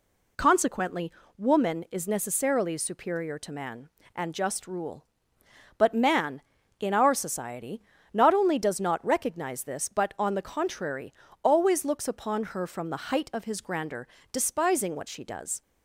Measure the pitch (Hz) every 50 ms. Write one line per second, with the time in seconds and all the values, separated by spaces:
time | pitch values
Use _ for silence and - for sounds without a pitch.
0 | _ _ _ _ _ _ _ - - 285 359 370 - 247 - - 185 175 175 175
1 | 170 165 _ - - _ _ - 202 247 302 320 240 175 160 165 170 - - 185
2 | 165 190 214 202 - 202 - - 269 269 285 247 196 170 165 151 - - 151 -
3 | - 180 175 165 165 156 147 151 - - 147 143 139 131 113 120 131 151 _ _
4 | _ - _ - 175 170 160 - 190 196 202 - - - 185 175 165 143 87 -
5 | _ _ _ _ _ _ _ _ _ _ - - - - _ _ 214 226 226 226
6 | 240 277 320 254 160 147 135 139 _ _ _ _ _ _ _ _ 208 196 196 208
7 | 254 285 - - - 170 - - 123 120 120 127 117 123 190 233 _ _ _ _
8 | _ _ - 214 233 302 359 403 403 359 311 240 202 208 185 - 196 180 165 160
9 | - 160 - 349 - - 165 170 151 131 123 127 - - 127 147 - - _ 208
10 | 202 196 - - 208 202 196 190 190 - - 294 339 359 - - 185 151 135 131
11 | 135 - _ _ - - - _ - 247 294 330 339 392 370 311 - 277 294 -
12 | - 269 226 - - 214 214 214 226 - - 190 180 - - 190 165 165 147 135
13 | - - - 220 - - - 226 - 220 214 185 - - 185 160 156 156 131 120
14 | - _ - - _ _ - 262 - - _ 302 320 359 370 269 208 175 156 147
15 | - - - - 127 - 104 76 64 - - - _ _ _ _